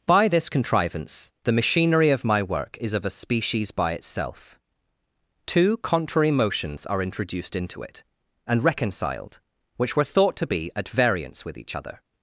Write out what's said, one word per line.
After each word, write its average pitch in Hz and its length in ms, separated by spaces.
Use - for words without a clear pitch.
By 196 200
this 165 220
contrivance 92 800
the 123 80
machinery 160 580
of 135 160
my 104 180
work 87 380
is 107 120
of 107 120
a 98 40
species 110 640
by 85 220
itself; - 640
two 196 320
contrary 156 540
motions 104 540
are 98 160
introduced 92 540
into 90 280
it, - 200
and 120 180
reconciled, 90 760
which 123 180
were 147 80
thought 190 340
to 156 100
be 85 280
at - 140
variance 95 560
with 80 120
each 57 200
other. 67 260